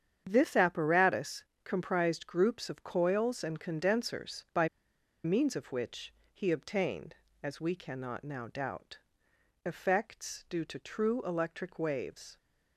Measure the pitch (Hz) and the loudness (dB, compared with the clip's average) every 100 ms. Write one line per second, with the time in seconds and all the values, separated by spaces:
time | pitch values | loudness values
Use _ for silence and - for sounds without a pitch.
0 | _ _ 190 220 320 240 180 175 151 175 | _ _ 2 4 6 4 4 4 4 6
1 | 185 120 - - _ _ - 190 170 180 | 6 4 -4 -12 _ _ -4 -4 0 2
2 | 170 160 - 175 208 233 - 151 - 185 | 2 0 -4 2 2 2 -10 -10 -2 2
3 | 175 202 233 247 165 160 - 160 180 226 | 4 2 0 -2 -4 -4 -4 0 4 2
4 | - - - - - 180 165 _ _ _ | 0 -8 -8 -12 -2 2 2 _ _ _
5 | _ _ 160 202 294 151 - 127 117 - | _ _ 0 2 2 -2 -4 -4 -4 -8
6 | - _ _ _ 190 156 - 202 170 87 | -16 _ _ _ 0 0 0 -2 0 -4
7 | - - _ _ 143 - 160 180 - 131 | -10 -18 _ _ -8 -4 -4 -4 -8 -8
8 | 127 117 147 135 113 - 135 90 _ - | -6 -8 -8 -8 -8 -4 -4 -4 _ -20
9 | _ _ _ _ _ _ 175 - - 190 | _ _ _ _ _ _ -10 -4 2 2
10 | 226 - - - - 170 156 139 - - | 0 -14 -12 -12 -6 -6 -6 -10 -10 0
11 | 214 247 180 170 165 - 185 - 160 135 | 0 0 -2 -2 -2 -4 -10 -4 -2 -2
12 | 85 - - - _ _ _ | -4 -10 -20 -20 _ _ _